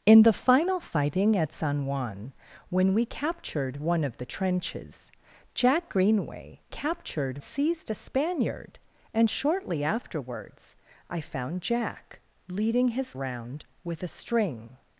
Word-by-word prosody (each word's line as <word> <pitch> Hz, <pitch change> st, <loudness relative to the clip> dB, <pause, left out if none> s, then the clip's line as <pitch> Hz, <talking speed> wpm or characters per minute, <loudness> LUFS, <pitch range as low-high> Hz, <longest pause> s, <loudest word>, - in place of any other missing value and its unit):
In 220 Hz, +1 st, +12 dB
the 225 Hz, 0 st, +8 dB
final 320 Hz, -, +4 dB
fighting 185 Hz, -, +2 dB
at 155 Hz, -3 st, 0 dB
San 145 Hz, -2 st, 0 dB
Juan, 125 Hz, -4 st, -4 dB, 0.4 s
when 185 Hz, +1 st, +3 dB
we 230 Hz, +2 st, +3 dB
captured 230 Hz, -, -3 dB
one 165 Hz, +1 st, +1 dB
of 135 Hz, -5 st, -3 dB
the 125 Hz, -, -6 dB
trenches, 180 Hz, +5 st, -3 dB, 0.4 s
Jack 295 Hz, +8 st, +3 dB
Greenway 200 Hz, +2 st, +1 dB
captured 145 Hz, -, -3 dB
seized 310 Hz, -, 0 dB
a 215 Hz, -, 0 dB
Spaniard, 320 Hz, +7 st, -1 dB, 0.3 s
and 225 Hz, 0 st, +5 dB
shortly 280 Hz, -, 0 dB
afterwards 150 Hz, -, -4 dB, 0.3 s
I 170 Hz, -, -3 dB
found 150 Hz, +4 st, -5 dB
Jack 235 Hz, +3 st, -3 dB, 0.3 s
leading 225 Hz, +7 st, +2 dB
his 260 Hz, +2 st, -1 dB
round 130 Hz, +1 st, -6 dB, 0.2 s
with 170 Hz, -2 st, -5 dB
a 180 Hz, -, -3 dB
string. 140 Hz, -, -2 dB
185 Hz, 130 wpm, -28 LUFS, 145-240 Hz, 0.4 s, In